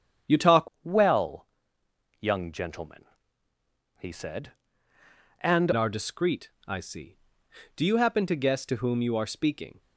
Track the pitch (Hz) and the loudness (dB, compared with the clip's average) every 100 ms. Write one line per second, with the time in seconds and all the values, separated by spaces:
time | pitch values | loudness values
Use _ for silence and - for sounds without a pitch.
0 | _ _ - 147 175 165 - _ 165 208 | _ _ 0 4 6 6 4 _ -2 4
1 | 196 120 82 - _ _ _ _ _ _ | 4 4 0 -8 _ _ _ _ _ _
2 | _ _ 104 98 85 82 87 80 78 - | _ _ -2 -2 -4 -8 -8 -8 -14 -16
3 | _ _ _ _ _ _ _ _ _ _ | _ _ _ _ _ _ _ _ _ _
4 | 92 80 82 85 147 _ _ _ _ _ | -14 -10 -10 -10 -12 _ _ _ _ _
5 | _ _ _ _ 165 175 175 117 110 104 | _ _ _ _ 0 2 4 2 0 -2
6 | - - 175 117 - _ - 95 - 87 | -8 -4 -2 -2 -10 _ -10 -10 -8 -14
7 | 69 _ _ _ _ - - - 170 226 | -16 _ _ _ _ -20 -20 -4 0 2
8 | 240 220 185 156 131 131 - 120 123 120 | 2 0 -2 0 0 0 -4 -2 0 0
9 | 120 113 107 - 151 143 - - _ | 0 -2 -4 -2 -2 -2 -16 -16 _